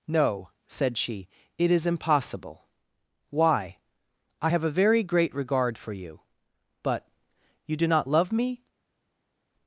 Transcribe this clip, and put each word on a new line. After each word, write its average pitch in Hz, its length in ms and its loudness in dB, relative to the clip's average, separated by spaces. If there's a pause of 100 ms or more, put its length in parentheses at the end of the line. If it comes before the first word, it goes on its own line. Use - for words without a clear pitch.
"No," 123 420 0 (160)
said 127 320 -2
she, 101 300 -6 (320)
"it 175 100 2
is 170 160 2
impossible." 143 800 -2 (640)
"Why?" 139 480 0 (640)
"I 160 80 2
have 165 160 2
a 160 80 0
very 208 320 2
great 170 320 0
regard 127 420 -2
for - 140 -12
you 90 300 -10 (640)
but" 127 260 -4 (580)
"You 151 80 -2
do 160 140 0
not 160 180 2
love 165 240 2
me?" 247 320 -2 (1040)